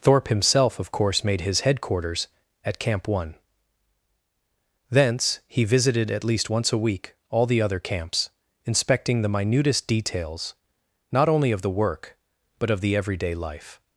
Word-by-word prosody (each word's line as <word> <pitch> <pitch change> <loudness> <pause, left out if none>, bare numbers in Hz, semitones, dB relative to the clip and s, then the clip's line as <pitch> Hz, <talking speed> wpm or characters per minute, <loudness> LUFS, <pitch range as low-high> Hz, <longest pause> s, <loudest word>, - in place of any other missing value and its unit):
Thorpe 135 -2 +5
himself, 120 +3 +4
of 95 -1 -7
course, 100 -4 +1
made 100 -4 -1
his 95 +1 +1
headquarters 90 -11 -1 0.4
at - - -5
Camp 105 -4 -2
One. 90 -7 -3 1.5
Thence 125 -2 +3
he 120 - 0
visited 120 -1 +3
at 105 +1 -3
least 110 -1 0
once 115 +3 +1
a 115 - +2
week 110 -4 -3
all 115 +2 +2
the 120 -2 +2
other 100 -3 -1
camps, 85 -2 -2 0.3
inspecting 120 +1 +1
the 105 - 0
minutest 115 +8 +1
details, 90 -8 -3 0.6
not 140 +5 +4
only 150 -6 +3
of 100 -4 -2
the 100 - -1
work, 95 -5 -3 0.4
but 115 -1 -1
of 105 -4 +1
the 105 0 0
everyday 95 -4 -2
life. 80 -3 -11
110 Hz, 155 wpm, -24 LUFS, 95-120 Hz, 1.5 s, Thorpe